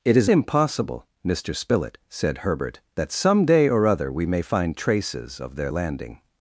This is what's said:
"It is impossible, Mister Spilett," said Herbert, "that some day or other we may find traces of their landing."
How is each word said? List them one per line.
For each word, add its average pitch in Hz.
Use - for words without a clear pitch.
"It 120
is 123
impossible, 147
Mister 87
Spilett," 80
said 78
Herbert, 71
"that 78
some 196
day 151
or 110
other 71
we 80
may 90
find 87
traces 69
of 64
their 69
landing." 69